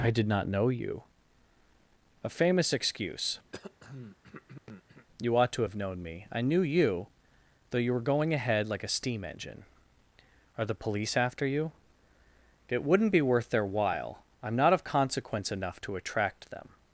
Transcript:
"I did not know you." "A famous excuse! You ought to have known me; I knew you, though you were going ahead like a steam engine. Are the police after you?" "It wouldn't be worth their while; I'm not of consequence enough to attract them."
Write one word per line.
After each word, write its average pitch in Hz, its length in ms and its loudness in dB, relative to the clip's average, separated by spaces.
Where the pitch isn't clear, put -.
"I 117 60 4
did 110 180 2
not 101 200 2
know 98 220 2
you." 113 340 -4
"A 113 60 -4
famous 180 440 4
excuse! - 680 -4
You 120 180 2
ought 123 160 4
to 123 120 0
have 101 120 -2
known 95 300 -6
me; 82 260 -10
I 123 100 -2
knew 147 220 4
you, 139 460 2
though 123 120 2
you 123 120 2
were 123 60 0
going 147 320 2
ahead 113 360 2
like 104 160 -4
a 104 100 -6
steam 113 320 -4
engine. - 400 -12
Are 113 80 -2
the 104 100 -2
police 104 400 -4
after 123 320 0
you?" 151 240 -2
"It 123 160 0
wouldn't 196 300 4
be 160 80 6
worth 123 300 2
their 110 140 2
while; 95 560 -2
I'm 117 140 -2
not 151 160 6
of 180 100 0
consequence 127 680 -2
enough 95 340 -4
to 101 120 -6
attract - 560 -2
them." - 200 -14